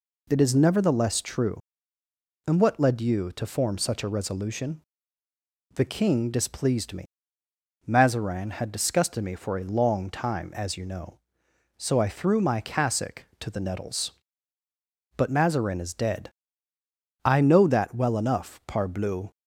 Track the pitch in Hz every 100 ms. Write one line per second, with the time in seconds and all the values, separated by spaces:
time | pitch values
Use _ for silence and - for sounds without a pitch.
0 | _ _ _ 143 135 131 160 196 185 120
1 | 113 - - - 113 - _ _ _ _
2 | _ _ _ _ - 165 220 - 139 120
3 | 117 110 90 - 113 - 120 98 - 113
4 | 104 104 98 95 104 113 135 156 _ _
5 | _ _ _ _ _ _ _ - 127 -
6 | 214 123 117 120 - - 135 120 - 90
7 | - _ _ _ _ _ _ _ - 117
8 | 131 117 101 90 104 - 110 104 - 175
9 | 175 - 98 92 - 95 92 107 120 104
10 | 95 - 123 98 87 107 101 90 92 95
11 | 80 _ _ _ _ _ _ _ - 131
12 | 101 - 180 220 175 113 - - 139 -
13 | - - _ _ - 104 92 92 - -
14 | - _ _ _ _ _ _ _ _ _
15 | _ - 127 143 165 151 107 90 85 -
16 | 113 98 - _ _ _ _ _ _ _
17 | _ _ 123 139 139 175 190 120 98 120
18 | 123 110 113 117 - - - 113 95 92
19 | 104 92 101 _